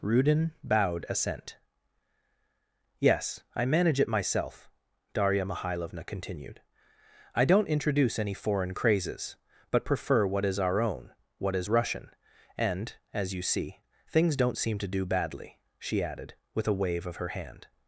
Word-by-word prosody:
Rudin 150 +9 +3
bowed 95 -6 +2
assent. - - -2 1.4
'Yes; - - +3
I 120 - +1
manage 155 +1 +4
it - - +5
myself,' 110 -4 -1 0.5
Darya 100 -2 +2
Mihailovna 85 -2 -5
continued. 90 - -8 0.8
'I 125 - +5
don't 200 +7 +6
introduce 145 -4 +2
any 105 -2 -1
foreign 95 -2 -1
crazes, 100 -4 0 0.3
but - - +2
prefer 120 -7 +3
what 100 +1 0
is 95 -1 0
our 95 +2 +2
own, 100 - -3 0.2
what 95 -1 -1
is 95 +2 -2
Russian, 115 +2 +1 0.5
and, 110 -1 -2 0.2
as 100 -3 -2
you 90 - -4
see, 90 - -1 0.3
things 160 -2 +3
don't 125 -2 +2
seem 110 -2 0
to 100 - -3
do 95 0 -2
badly,' 90 - -3 0.2
she - - -2
added, - - -6 0.2
with 110 -1 0
a 100 -2 +1
wave 90 -3 -1
of 90 -1 -7
her - - -4
hand. - - -9
100 Hz, 150 wpm, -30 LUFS, 95-125 Hz, 1.4 s, don't